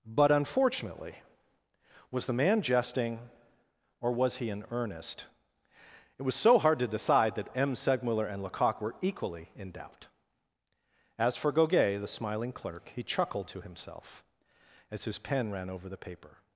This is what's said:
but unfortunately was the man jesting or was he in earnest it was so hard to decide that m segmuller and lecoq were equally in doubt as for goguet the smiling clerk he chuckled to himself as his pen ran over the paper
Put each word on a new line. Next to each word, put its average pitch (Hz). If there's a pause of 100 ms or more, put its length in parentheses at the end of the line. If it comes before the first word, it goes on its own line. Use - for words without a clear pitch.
but 143
unfortunately 127 (920)
was 127
the 127
man 180
jesting 120 (720)
or 120
was 123
he 117
in 104
earnest 110 (920)
it -
was 131
so 240
hard 156
to 127
decide 110
that 104
m 135
segmuller 117
and 98
lecoq 117
were 107
equally 95
in 95
doubt 82 (1120)
as 120
for 147
goguet 143
the 101
smiling 110
clerk -
he 120
chuckled 101
to 92
himself - (680)
as 107
his 110
pen 123
ran 92
over 92
the 95
paper - (180)